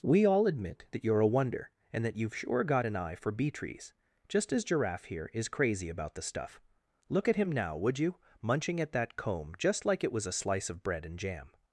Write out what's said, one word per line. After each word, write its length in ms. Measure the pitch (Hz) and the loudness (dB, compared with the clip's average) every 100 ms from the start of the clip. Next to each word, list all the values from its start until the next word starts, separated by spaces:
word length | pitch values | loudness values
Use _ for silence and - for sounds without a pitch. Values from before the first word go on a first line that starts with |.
We 220 | - 180 | 6 6
all 220 | 208 190 220 | 6 6 4
admit 380 | 135 92 - - | 0 -6 -8 -8
that 120 | 120 | -4
you're 160 | 110 107 | 2 6
a 80 | 110 | 6
wonder, 420 | 127 127 - - _ _ | 6 2 -2 -8 _ _
and 100 | 113 | -4
that 140 | 113 107 | -2 -2
you've 180 | 110 | -4
sure 280 | - - 123 | -4 -2 0
got 240 | 175 135 | 2 2
an 100 | 117 | 2
eye 220 | 101 85 85 | -2 -4 -4
for 160 | 113 | -4
bee 180 | 104 143 | 0 -2
trees; 420 | - 62 - - _ _ _ _ | -2 -10 -10 -16 _ _ _ _
just 240 | 202 - | -2 2
as 100 | 254 | -2
Giraffe 420 | - 160 104 87 | 2 2 2 -2
here 240 | - 82 78 | -6 -8 -4
is 160 | 113 113 | -4 -4
crazy 400 | - 127 98 85 | 0 2 2 -4
about 260 | 82 76 | -6 -6
the 60 | - | -8
stuff. 400 | - - 64 - _ _ _ _ _ | -8 -8 -10 -14 _ _ _ _ _
Look 180 | 156 233 | 0 2
at 80 | |
him 160 | 214 196 | 2 0
now, 260 | 135 87 78 | 0 -2 0
would 220 | 104 139 | 0 0
you, 160 | 165 180 _ _ | -2 -4 _ _
munching 380 | 107 139 170 170 | 0 0 0 -2
at 140 | 151 | -2
that 240 | 123 117 - | -2 -4 -4
comb 380 | - 87 76 87 | -4 -4 -6 -2
just 260 | 170 208 | 0 0
like 200 | 202 190 | 0 0
it 80 | - | 0
was 120 | 110 | -2
a 80 | 92 | -2
slice 360 | - 101 98 - | -4 -2 -2 -2
of 160 | 85 | -4
bread 200 | 98 85 | -2 -4
and 140 | 80 85 | -6 -6
jam." 320 | 98 85 67 _ _ | -6 -6 -12 _ _